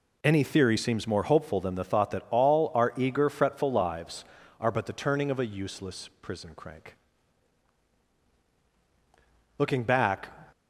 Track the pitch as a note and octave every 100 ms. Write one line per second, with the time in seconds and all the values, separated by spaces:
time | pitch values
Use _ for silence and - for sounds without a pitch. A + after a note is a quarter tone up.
0 | _ _ D3 D#3 C3 D#3 B2+ A2 - A2+
1 | A2+ G#2 F#2+ D3+ D3+ G2 F#2 F#2 F#2 A2
2 | G2+ G2 - A#2 C3+ D3+ D#3+ A#2 A#2+ -
3 | C3 C3 C#3+ - C#3 - C#3+ A#2 F2 E2
4 | F2 - - - - _ A2+ A2 - -
5 | D3 C#3+ C#3+ C3 A#2+ G2 G2 - F#2+ -
6 | - _ - F2+ E2+ D2+ - D#2 - _
7 | _ _ _ _ _ _ _ _ _ _
8 | _ _ _ _ _ _ _ _ _ _
9 | _ _ _ _ _ - C#3+ C3+ A#2 B2+
10 | A2 G2 - - - _